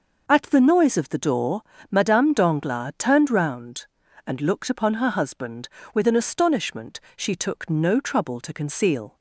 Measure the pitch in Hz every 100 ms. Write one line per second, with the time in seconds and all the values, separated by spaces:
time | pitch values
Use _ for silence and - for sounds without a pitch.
0 | _ _ - 294 - 285 254 349 302 -
1 | 143 165 156 123 120 202 _ - - 196
2 | 202 220 294 285 175 147 143 120 127 -
3 | 233 285 285 220 160 123 120 123 - _
4 | _ - - 131 147 202 - 254 214 220
5 | 254 196 143 - 120 117 123 - - 220
6 | 208 226 - - 349 269 - - 113 -
7 | _ - - 185 196 - - 156 165 233
8 | - 254 160 123 - - 147 - 202 135
9 | 104 _